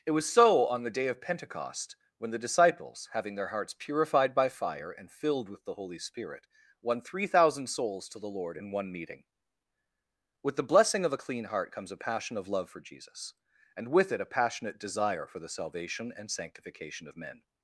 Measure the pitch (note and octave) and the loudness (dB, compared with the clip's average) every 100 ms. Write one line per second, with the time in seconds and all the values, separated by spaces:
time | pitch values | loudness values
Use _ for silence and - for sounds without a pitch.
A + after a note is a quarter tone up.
0 | - D#3 D#3 A#3 A#3 D#3+ A#2+ B2 A#2+ A2 | 2 0 6 8 10 8 4 0 -2 -2
1 | C3 B2 - F3 - - C2+ - - - | -2 -2 -4 -6 -6 -8 -8 -8 -12 -14
2 | _ _ A2+ A2+ A#2+ - F3 D#3+ - - | _ _ -6 -4 0 6 6 6 -12 -14
3 | - A2+ G#2 G2+ F#2+ G#2+ F#2+ - - D3 | -6 -6 -4 -6 -4 -4 -6 -10 -4 0
4 | D3+ D3 C3+ C3 C3 - F2+ D2 D#2 - | 4 4 4 4 2 0 -6 -4 -10 -12
5 | G2+ - D3+ C#3 G2 G2+ - G2 F#2+ E2 | -18 -4 0 0 -2 -10 -10 -8 -8 -8
6 | - - F#2 C#2 _ _ _ _ A#2 A#2+ | -10 -8 -10 -10 _ _ _ _ -2 -2
7 | - F#3 G3 F3+ D#3+ C#3 B2+ - A#2 G2 | -4 -6 4 6 6 4 -6 -4 -4 -4
8 | - A2 G#2 G2 F2 E2+ G2+ G2 G2 F2+ | -10 -10 -8 -6 -6 -6 -4 -4 -4 -8
9 | E2 C#2 _ _ _ _ _ _ _ _ | -10 -14 _ _ _ _ _ _ _ _
10 | _ _ _ _ C#3 C#3 B2+ F3+ A3 G#3 | _ _ _ _ -4 -2 6 6 8 2
11 | E3+ C3+ - B2 G#2 G#2 E2+ - F#2+ F#2+ | 0 -2 -4 -6 -2 -2 -2 -8 -12 -8
12 | - A2+ - A2 F#2+ G2 F2 E2+ D2 C#2 | -4 -4 -4 -8 -2 -2 -2 -12 -16 -20
13 | - - - _ _ _ _ - A#2 E3 | -20 -16 -16 _ _ _ _ -12 2 4
14 | F#3+ A2 F#2+ - A#2+ - A2+ - G#2 G2 | 4 -2 -2 0 0 0 -8 -6 -6 0
15 | G#2 F2 C#2+ - D#2+ - E2 F2 E2+ - | 0 0 -6 -10 -10 -8 -6 -6 -6 -6
16 | A#2 G#2 G#2 - D#2+ - - - D#2 - | -8 -10 -10 -8 -8 -12 -16 -12 -12 -12
17 | D#2+ D#2+ D2+ B1 _ _ | -14 -12 -14 -14 _ _